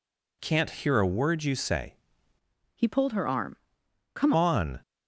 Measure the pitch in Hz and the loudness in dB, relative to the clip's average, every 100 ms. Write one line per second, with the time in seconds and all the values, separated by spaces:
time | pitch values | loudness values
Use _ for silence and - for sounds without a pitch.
0 | _ _ _ _ - 160 - - 147 127 | _ _ _ _ -2 0 0 -4 0 2
1 | 95 98 147 165 151 131 - 73 60 _ | 2 2 0 0 -2 -2 -2 -4 -4 _
2 | _ _ _ _ _ _ _ _ 233 - | _ _ _ _ _ _ _ _ 0 0
3 | 269 214 127 131 98 - _ _ _ _ | 0 -2 -2 -2 -4 -10 _ _ _ _
4 | _ - 302 165 175 135 76 64 _ _ | _ 0 2 4 4 2 0 -6 _ _